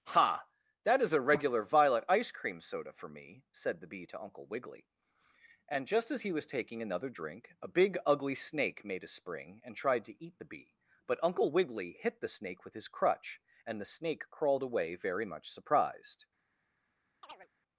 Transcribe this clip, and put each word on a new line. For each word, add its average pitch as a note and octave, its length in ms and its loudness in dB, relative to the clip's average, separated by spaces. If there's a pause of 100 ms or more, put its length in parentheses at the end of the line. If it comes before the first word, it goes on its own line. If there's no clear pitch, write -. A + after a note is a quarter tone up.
"Ha! B2 420 4 (360)
That B3 160 4
is A3+ 140 2
a D3 80 4
regular C3+ 400 4
violet C3+ 480 6
ice A3 220 2
cream F#2 280 -6
soda D#2 320 -8
for - 160 -14
me!" D2 440 -16
said G2+ 300 -6
the F2+ 60 -16
bee F2 200 -12
to - 120 -10
Uncle D#2+ 280 -12
Wiggily. G2+ 400 -10 (800)
And C#3 180 -2
just A3 240 2
as C4 120 -2
he G3+ 100 -2
was D3+ 160 -2
taking A#2 340 -4
another A2 260 -2
drink F2 540 -10
a - 60 -10
big, F#3 360 4
ugly C#3 300 2
snake B2+ 500 -4
made F#2 200 -6
a E2+ 40 -10
spring E2+ 560 -8
and A#2+ 120 -14
tried B2+ 300 0
to A2 200 -14
eat E3+ 140 -20
the F2 80 -14
bee, - 320 -18 (280)
but - 160 -2
Uncle E3+ 300 2
Wiggily A#2 480 0
hit - 220 -2
the - 80 -4
snake - 340 -8
with - 120 -16
his A2 120 -8
crutch - 540 0 (240)
and A2 160 -6
the G2 40 -6
snake - 440 -4
crawled C#3 340 2
away F#2 320 0
very G2+ 300 -2
much D#2 260 -8
surprised. - 760 0 (1500)